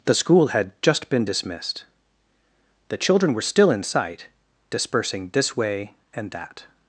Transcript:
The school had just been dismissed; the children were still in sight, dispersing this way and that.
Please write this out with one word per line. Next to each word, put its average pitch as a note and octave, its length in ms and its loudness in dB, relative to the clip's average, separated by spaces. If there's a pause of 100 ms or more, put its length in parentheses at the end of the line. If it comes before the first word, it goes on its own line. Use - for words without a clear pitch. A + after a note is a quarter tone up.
The A#2+ 100 4
school E3 320 4
had G2 240 -2 (100)
just - 280 0
been A#2+ 160 0
dismissed; F#2 600 -6 (1040)
the - 80 -6
children F#3 380 2
were G#2+ 80 -2
still G3 280 4
in G#2 140 0
sight, E2+ 440 -4 (420)
dispersing G#2 640 -4
this C3+ 240 -2
way G2+ 380 -4 (180)
and G#2 180 -8
that. - 360 -14 (200)